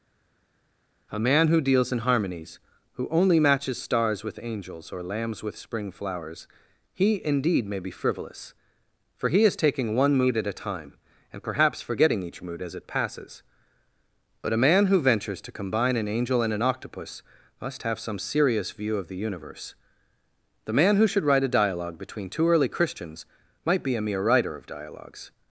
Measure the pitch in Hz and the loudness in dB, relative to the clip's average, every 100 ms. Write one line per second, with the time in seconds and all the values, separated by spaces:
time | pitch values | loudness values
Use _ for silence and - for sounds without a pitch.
0 | _ _ _ _ _ _ _ _ _ _ | _ _ _ _ _ _ _ _ _ _
1 | _ 107 117 147 165 165 135 131 123 123 | _ -2 2 4 4 4 4 2 2 0
2 | 117 123 95 87 80 - _ _ _ - | 2 2 0 -4 -10 -18 _ _ _ -8
3 | 131 160 190 165 147 139 - 123 - 120 | 0 2 4 6 4 2 0 -6 0 2
4 | 113 104 110 104 117 110 92 85 - 92 | 2 0 -6 -6 -6 -6 -6 -12 -10 -8
5 | 90 104 117 107 107 - - 113 101 - | -4 -4 -4 -4 -6 -8 -8 -6 -6 -4
6 | 101 90 80 82 - _ _ _ _ - | -4 -4 -6 -10 -16 _ _ _ _ 0
7 | 202 208 156 143 147 160 101 101 90 - | 2 2 0 2 2 2 0 -4 -6 -2
8 | 127 95 80 - - _ _ _ _ _ | -2 -2 -8 -12 -18 _ _ _ _ _
9 | _ _ 123 123 220 - 156 - 113 113 | _ _ 0 4 4 4 2 2 0 2
10 | 139 139 127 113 101 - 110 90 73 _ | 4 4 4 2 -2 -4 -6 -6 -8 _
11 | _ _ _ 107 - 107 151 - - 113 | _ _ _ -8 -4 2 2 0 -6 2
12 | 156 107 87 - 87 82 87 90 - 139 | 2 2 -4 -8 -8 -6 -6 -8 -6 -4
13 | 113 - - - _ _ _ _ _ _ | -4 -6 -14 -18 _ _ _ _ _ _
14 | _ _ _ _ 110 113 135 185 196 190 | _ _ _ _ -2 2 4 4 4 4
15 | 131 113 - 95 - - 98 107 127 123 | 4 2 0 -8 -10 -8 -4 0 2 0
16 | 107 110 123 127 113 107 123 123 107 95 | 0 -2 0 2 2 2 0 0 -8 -10
17 | 85 - _ - _ _ 123 - 117 110 | -10 -14 _ -20 _ _ -8 -4 -4 -4
18 | - 101 - 151 139 113 92 - 104 104 | -4 -6 -4 2 2 2 -4 -6 -2 -2
19 | 90 95 107 92 73 - - - _ _ | -4 -4 -4 -6 -10 -14 -16 -16 _ _
20 | _ _ _ _ _ _ - 120 180 202 | _ _ _ _ _ _ -2 2 4 4
21 | 214 202 151 139 135 120 101 90 87 85 | 4 2 2 2 2 2 2 0 -4 -8
22 | 95 - 95 - 165 165 131 - 175 - | -10 -8 -6 0 2 4 2 0 -2 -2
23 | 82 78 - _ _ _ - 190 135 117 | -10 -10 -18 _ _ _ -2 0 0 -2
24 | 107 98 104 127 92 73 - 76 76 78 | 0 0 4 2 2 -6 -10 -12 -10 -12
25 | 78 - - _ _ | -14 -16 -18 _ _